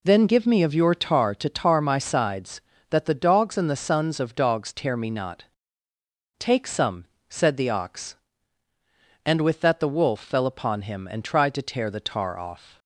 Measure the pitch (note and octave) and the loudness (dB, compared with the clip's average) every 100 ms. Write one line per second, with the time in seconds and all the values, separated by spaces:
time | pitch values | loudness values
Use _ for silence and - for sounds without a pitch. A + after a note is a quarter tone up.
0 | - G#3 G#3 A#3 A3+ A3+ E3 D3+ E3 E3+ | 6 6 6 4 4 2 2 2 2 2
1 | - D3+ G#2+ G#2 D3+ - F3 D#3+ D3 C#3 | 2 2 2 0 -6 0 2 2 2 -2
2 | - C#3 A2 G2 F#2 - _ _ _ D#3 | 0 0 0 -4 -12 -18 _ _ _ -2
3 | - C#3 F3 G3 A3 - E3 C#3+ - D#3 | 0 0 4 4 2 -2 -2 -2 0 0
4 | D#3+ D3 B2 B2+ B2+ A2+ - - C#3 A#2+ | 0 -4 -6 0 0 0 -6 -8 -4 -4
5 | A2+ A2 F#2 E2+ _ _ _ _ _ _ | -4 -6 -8 -12 _ _ _ _ _ _
6 | _ _ _ _ - B3+ - - B2 F2+ | _ _ _ _ 0 0 0 -2 -2 -2
7 | F2 _ _ - D#3+ C3+ B2+ G#2 F2+ - | -16 _ _ 0 0 2 -2 -2 -4 -12
8 | - - _ _ _ _ _ _ _ _ | -18 -18 _ _ _ _ _ _ _ _
9 | _ _ - D#3+ D#3 D#3 E3 D#3+ D3+ D3 | _ _ -2 0 0 2 0 2 -2 0
10 | D3+ G#2+ - C3+ B2+ - A#2+ G#2 G2+ G2+ | 0 0 -2 -2 -2 -2 -4 -4 -6 -10
11 | F#2+ A2+ - D#3 C#3+ C#3 - C3 A2 G#2 | -8 -10 0 2 2 -2 -8 -6 -4 -6
12 | - A2 F#2 F2+ F2 F2 - _ | -6 -4 -4 -6 -12 -14 -20 _